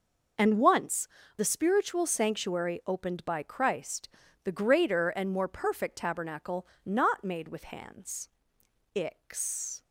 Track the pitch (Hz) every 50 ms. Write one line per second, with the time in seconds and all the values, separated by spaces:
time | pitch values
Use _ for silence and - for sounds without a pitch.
0 | _ _ _ _ _ _ _ - 208 214 214 202 254 339 381 254 - - - -
1 | - _ - - - - _ - 214 - - - 311 339 381 415 392 - - 349
2 | 349 311 - - 220 214 214 214 - 202 175 175 170 175 175 - _ - 185 180
3 | - 180 180 170 - - 170 156 147 - - - 262 247 180 131 - - - -
4 | - - _ - - - _ _ _ 196 170 - 202 226 269 339 359 247 190 170
5 | 170 175 - 196 190 190 185 190 190 185 - - - 415 392 - 196 - _ -
6 | - 175 165 170 165 160 156 151 _ - 180 180 180 _ _ _ _ 180 196 233
7 | 302 415 453 - - 190 180 165 160 160 160 - - - - - - - - -
8 | 185 - - - - _ _ _ _ _ _ _ _ _ _ _ _ _ _ 202
9 | 202 - - _ _ _ - - - - - - - - - - _ _